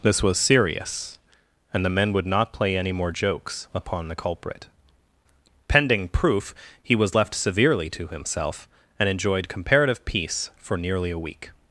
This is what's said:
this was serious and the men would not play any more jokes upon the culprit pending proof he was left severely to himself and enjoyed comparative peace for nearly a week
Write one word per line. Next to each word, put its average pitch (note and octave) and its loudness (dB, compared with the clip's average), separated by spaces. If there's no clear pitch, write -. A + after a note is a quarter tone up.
this G#2 4
was F#2 4
serious - 0
and F#2+ 0
the F#2 2
men G2 2
would F#2+ 2
not G2 0
play G2 0
any F#2 -2
more F2+ -2
jokes - -4
upon F2 -4
the D#2+ -8
culprit - -6
pending B2 2
proof - 0
he A#2+ 2
was G#2+ 2
left G#2+ 2
severely G#2 2
to E2+ -8
himself D#2 -6
and G2+ 2
enjoyed F#2+ 0
comparative C3 2
peace - -4
for - -4
nearly F2+ -2
a E2+ -4
week - -10